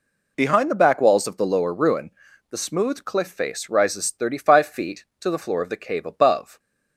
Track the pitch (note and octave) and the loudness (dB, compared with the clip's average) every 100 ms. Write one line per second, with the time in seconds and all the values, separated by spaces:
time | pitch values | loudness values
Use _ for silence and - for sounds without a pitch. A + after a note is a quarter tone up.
0 | _ _ _ - E3 G3+ D4 G#3+ D#3+ C3 | _ _ _ -2 0 2 0 4 4 6
1 | A#2 G2+ G#2+ F#2 F#2+ F#2+ F2 F2+ D#3 E2+ | 4 4 0 -4 0 0 0 0 0 -2
2 | D2+ _ _ _ _ A#2+ - D#3+ A#3 C#4 | -6 _ _ _ _ -12 -6 -4 -4 -6
3 | - G3 F#3 - C#2+ - - A2 G2+ G2 | -6 -6 -6 -8 -8 -8 -2 0 0 -2
4 | - _ A#2 C#3 - D3 D3+ - F2 G2 | -8 _ -6 -2 4 4 4 -8 -10 -10
5 | _ _ F#3 E3 - F2+ F2+ G#2+ - F2 | _ _ -6 -6 -4 -4 -4 -8 -6 -8
6 | D#2+ - C3+ D#2 - _ _ _ _ | -8 -2 0 0 -6 _ _ _ _